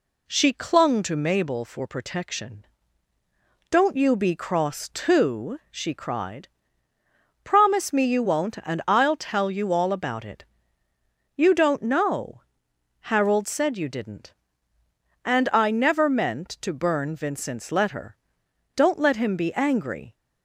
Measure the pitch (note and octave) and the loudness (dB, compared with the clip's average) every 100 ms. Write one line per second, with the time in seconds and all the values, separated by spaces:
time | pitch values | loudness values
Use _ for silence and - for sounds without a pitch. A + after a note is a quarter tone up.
0 | _ _ _ - C#4+ - - E4+ D#4+ A#3 | _ _ _ 0 0 0 0 4 4 2
1 | F3+ D3+ D3+ G3 D#3 A#2+ A#2 - C3 C3 | 0 -2 0 -2 -2 -6 -6 -10 -8 -8
2 | - F3 F3+ - A2 G2+ _ _ _ _ | -8 -8 -8 -10 -12 -16 _ _ _ _
3 | _ _ _ _ _ _ _ E4+ F#4+ C4+ | _ _ _ _ _ _ _ 2 4 2
4 | C#4 A#3 F#3+ E3 - F3 D3 - - - | 2 2 0 -2 -2 0 0 -4 -12 -6
5 | - F4 E3 A2+ B2 C#4 _ - - C#3+ | 2 4 4 0 -8 -10 _ -8 -8 -6
6 | - A#2+ F#2+ A#2 - _ _ _ _ _ | -6 -6 -6 -10 -20 _ _ _ _ _
7 | _ _ _ _ - G4+ G#4 G4 - C#4 | _ _ _ _ 2 4 6 4 0 0
8 | C4 B3 A3 D#3 F#3+ - - E3 - G#3+ | 2 2 2 0 -2 -6 -6 -4 2 4
9 | C#4 D#4 - G#3 G3 F#3+ G#3 F3 F3+ G3 | 4 0 -2 -2 -2 -2 0 0 0 -2
10 | D3+ A2+ G#2+ - - _ _ _ _ _ | -4 -6 -10 -16 -20 _ _ _ _ _
11 | _ _ _ - E4+ E4+ D4+ C#4+ A3+ C#4 | _ _ _ 0 2 4 2 2 0 0
12 | G4 D3+ - - _ _ _ _ _ _ | 0 -2 -6 -16 _ _ _ _ _ _
13 | - G#3+ G3+ G#3 G3+ - D4 G#3+ D3 B2+ | -2 2 4 2 0 -2 -2 -2 -6 -6
14 | A2 G#2 - _ _ _ _ _ _ _ | -10 -14 -16 _ _ _ _ _ _ _
15 | _ _ - B3+ B3+ A3+ G#3+ A3 C4 D#4 | _ _ 0 0 2 2 2 2 2 2
16 | D4+ B3+ D3 A#2 F#3 - - C#3 F3 D#3 | 2 2 0 -2 -10 -8 -8 -2 -2 0
17 | C#3+ D#3+ D3 C#3+ - A#2+ - E3+ G#3 B2 | -2 -4 -6 -6 -8 -10 -4 0 0 -4
18 | - - _ _ _ _ _ - D#4 F4+ | -14 -20 _ _ _ _ _ 2 2 4
19 | D4 A3+ A#3 F3+ E3+ - C#4+ B3 C3 D#2+ | 0 2 -2 0 -2 0 0 0 -2 -8
20 | D#2+ _ _ _ | -10 _ _ _